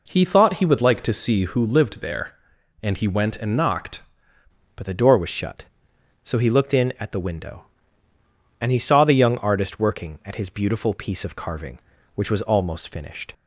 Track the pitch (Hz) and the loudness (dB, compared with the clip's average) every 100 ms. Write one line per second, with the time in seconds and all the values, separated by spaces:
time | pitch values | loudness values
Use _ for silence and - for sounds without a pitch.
0 | - 185 180 196 220 185 175 147 123 113 | 0 0 4 6 4 2 2 4 4 2
1 | - 104 - 107 92 123 113 139 123 - | -2 -2 0 0 0 0 2 2 2 -4
2 | 78 57 - _ _ _ _ _ 104 95 | -8 -8 -10 _ _ _ _ _ -4 -2
3 | 104 98 107 - 110 117 160 85 - - | 0 0 -2 -2 -4 0 0 -4 -8 -12
4 | - _ _ _ _ _ _ - - 92 | -12 _ _ _ _ _ _ -12 -8 2
5 | 123 117 82 - - - - _ _ _ | 4 4 2 -6 -10 -12 -20 _ _ _
6 | _ _ - 117 117 127 139 135 127 - | _ _ -4 0 2 2 2 0 0 -4
7 | 107 101 90 82 76 - _ _ _ _ | -8 -6 -6 -8 -12 -16 _ _ _ _
8 | _ _ _ _ _ _ 117 127 - 143 | _ _ _ _ _ _ -2 0 4 4
9 | 151 135 120 120 104 98 98 - 107 - | 6 6 4 2 0 0 -2 0 -2 -2
10 | 82 76 98 - 98 - 101 110 113 98 | -12 -14 -12 -8 -8 -2 -2 0 -2 -4
11 | - 95 98 - - 80 71 64 _ _ | -6 -6 -8 -8 -10 -8 -10 -14 _ _
12 | _ - 104 107 107 104 90 82 - 82 | _ -6 -2 -2 2 0 0 -6 -10 -12
13 | 73 - - - | -12 -14 -16 -18